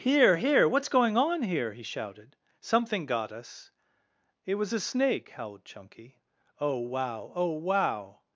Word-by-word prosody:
"Here, 260 -9 +6
here, 275 - +5
what's 280 +2 0
going 240 -4 +3
on 300 +5 +2
here?" 155 - -2
he 120 - -14
shouted. 105 +3 -9 0.2
"Something 225 -6 0
got 115 -5 -3
us. 115 +2 -14 0.8
It 195 - 0
was 210 +1 -3
a 225 - 0
snake," 260 +6 0
howled 100 -3 -11
Chunky. 115 +6 -19 0.4
"Oh, 145 -3 -1
wow; 120 -1 -5
oh, 175 -1 0
wow!" 155 - -2
165 Hz, 150 wpm, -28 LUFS, -, 0.8 s, Here